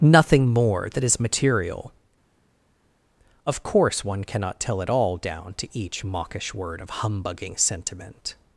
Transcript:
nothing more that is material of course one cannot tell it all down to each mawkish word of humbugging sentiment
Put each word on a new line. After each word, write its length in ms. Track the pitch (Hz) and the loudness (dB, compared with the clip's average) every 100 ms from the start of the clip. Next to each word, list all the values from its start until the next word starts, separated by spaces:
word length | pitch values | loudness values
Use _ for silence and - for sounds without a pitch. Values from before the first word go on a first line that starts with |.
nothing 440 | 151 165 - 143 131 | 10 8 8 4 4
more 420 | 117 117 90 95 | 4 2 0 -4
that 100 | - | -4
is 160 | 123 - | 0 0
material 720 | 117 - 135 113 87 - - _ _ _ _ _ _ _ _ _ _ _ _ _ _ _ - | 0 2 2 2 -2 -8 -12 _ _ _ _ _ _ _ _ _ _ _ _ _ _ _ -6
of 160 | - | -4
course 440 | - 208 147 - | 2 4 4 2
one 200 | 101 98 | -4 -6
cannot 360 | 95 113 92 - | -4 -4 -4 -4
tell 220 | - 95 | -4 -2
it 80 | 90 | 0
all 260 | 127 101 90 | 0 0 -2
down 380 | 92 80 87 | -6 -8 -10
to 140 | 92 - 117 | -12 -10 -8
each 300 | 95 - | -8 -8
mawkish 500 | 95 92 82 101 - | -6 -6 -6 -8 -8
word 300 | 101 87 82 | -8 -8 -10
of 80 | - | -10
humbugging 680 | - 113 101 90 90 92 90 | -6 -4 -2 -4 -8 -10 -2
sentiment 800 | - 92 - 92 - - - - _ | -2 -2 -8 -10 -16 -12 -14 -14 _